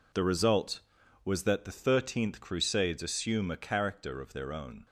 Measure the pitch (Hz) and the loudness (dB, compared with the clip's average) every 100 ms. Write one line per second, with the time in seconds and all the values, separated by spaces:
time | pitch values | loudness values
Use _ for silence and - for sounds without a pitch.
0 | _ 101 92 87 110 101 - - _ _ | _ 0 2 4 4 4 2 -10 _ _
1 | _ _ - 95 - 101 - - 131 131 | _ _ -2 0 2 0 -2 -2 2 2
2 | 127 123 110 - - 87 - 107 90 82 | 2 -2 -2 -4 -6 -2 0 2 2 0
3 | 85 - - 110 92 80 - 104 101 - | -4 -4 0 0 0 -4 -2 0 0 -4
4 | 71 65 65 67 67 78 67 57 - | -8 -8 -8 -8 -6 -6 -8 -14 -18